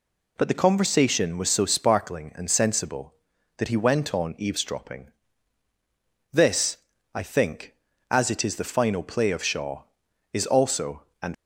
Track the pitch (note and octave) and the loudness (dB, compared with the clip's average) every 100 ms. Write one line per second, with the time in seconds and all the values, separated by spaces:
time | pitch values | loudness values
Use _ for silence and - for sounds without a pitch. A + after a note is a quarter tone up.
0 | _ _ _ - D3 - F#3 G3 F#3+ - | _ _ _ -4 -2 4 4 4 2 4
1 | C3 - F2 F2 F#2 - F#2+ - A#2+ G#2+ | 4 2 -2 -2 -2 0 0 2 4 2
2 | - F2 D2+ - F2+ - A2+ G#2+ D#2 C#2 | 0 -12 -12 -10 -2 2 2 0 -6 -10
3 | C#2 _ _ _ _ - A#2 A2+ A#2 D3 | -12 _ _ _ _ -6 -2 2 2 2
4 | D3 F#2 E2 - G2+ F#2 - C2+ - B1+ | 0 -2 -4 -4 -4 -4 -6 -8 -10 -16
5 | B1+ _ _ _ _ _ _ _ _ _ | -16 _ _ _ _ _ _ _ _ _
6 | _ _ _ C#3 C#3+ - - - _ _ | _ _ _ 4 4 4 -2 -6 _ _
7 | _ G2+ F#2+ - G2 - - _ _ _ | _ -10 0 2 0 -2 -16 _ _ _
8 | _ B2 A#2 A2 G#2+ - - - A#2 F#2+ | _ 0 2 -2 -4 -4 -2 0 0 -2
9 | E2 - A2 E2+ - - C#2+ C#2 _ _ | -4 0 0 0 -4 -4 -6 -10 _ _
10 | _ _ _ G#2 F#2 C3 C3 - D2 D2 | _ _ _ -6 2 2 2 -2 -6 -10
11 | _ _ F2+ E2 | _ _ -10 -8